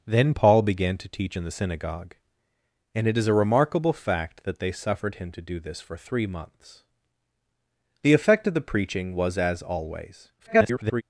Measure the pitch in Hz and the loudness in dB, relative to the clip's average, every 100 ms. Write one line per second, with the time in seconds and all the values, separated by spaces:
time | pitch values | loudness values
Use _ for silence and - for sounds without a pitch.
0 | - 113 143 - 107 110 104 92 90 92 | 2 2 2 6 6 6 4 0 -2 -2
1 | - - 92 92 85 - 95 80 82 82 | -8 -6 -6 -4 -8 -6 -6 -4 -6 -8
2 | 87 - _ _ _ _ _ _ _ 113 | -12 -20 _ _ _ _ _ _ _ -2
3 | 113 113 110 107 104 120 147 175 165 156 | 0 2 4 4 4 4 2 0 -2 -2
4 | - 85 82 - - 87 92 - - 101 | -2 -2 -4 -8 -8 -6 -6 -6 -4 -4
5 | 104 - 90 85 85 87 80 76 - 82 | -6 -8 -12 -12 -10 -10 -10 -14 -14 -16
6 | - 123 107 87 78 _ - - _ _ | -6 -4 -4 -6 -12 _ -20 -20 _ _
7 | _ _ _ _ _ _ _ _ _ _ | _ _ _ _ _ _ _ _ _ _
8 | 143 147 - 214 208 160 - 107 98 95 | 4 4 6 4 2 -4 -2 -2 -2 -4
9 | 92 90 90 90 87 87 - 87 80 82 | -4 -2 -2 0 -2 -2 -6 -6 -6 -10
10 | 80 - - _ - 220 214 127 107 120 | -14 -20 -20 _ 0 2 2 -2 -2 -4